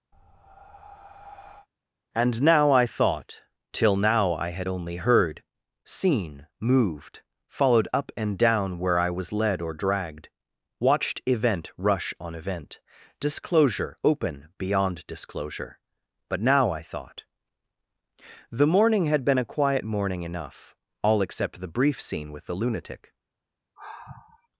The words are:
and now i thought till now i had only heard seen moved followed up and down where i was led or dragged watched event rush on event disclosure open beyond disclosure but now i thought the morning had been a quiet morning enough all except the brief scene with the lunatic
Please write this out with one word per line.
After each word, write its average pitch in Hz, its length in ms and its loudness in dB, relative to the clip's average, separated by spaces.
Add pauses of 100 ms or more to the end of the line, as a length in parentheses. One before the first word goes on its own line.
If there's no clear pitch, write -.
(2250)
and 120 280 0
now 151 280 4
i 127 140 4
thought 87 560 -2 (320)
till 104 240 2
now 104 380 2
i 85 160 -4
had 92 180 -6
only 87 300 -4
heard 95 480 2 (400)
seen 85 640 -2 (120)
moved 110 640 0 (260)
followed 120 440 4
up 135 240 -2
and 104 220 -2
down 104 400 2
where 87 220 2
i 87 100 2
was 90 220 -4
led 104 280 0
or 82 140 -4
dragged 85 560 -4 (500)
watched 135 460 0
event 110 520 0
rush 95 420 0
on 85 140 -8
event 82 460 -8 (400)
disclosure 139 840 0
open 80 540 -2
beyond 95 480 -2
disclosure 76 720 -8 (500)
but 92 140 -4
now 127 300 2
i 80 100 -6
thought - 440 -12 (1200)
the 131 180 4
morning 202 380 4
had 147 180 2
been 131 140 2
a 123 80 0
quiet 139 380 0
morning 101 400 -2
enough 85 500 -10 (300)
all 107 180 4
except - 380 -4
the 87 160 -8
brief 135 260 0
scene 76 300 -6
with 73 160 -12
the 90 80 -4
lunatic 101 580 -6 (1500)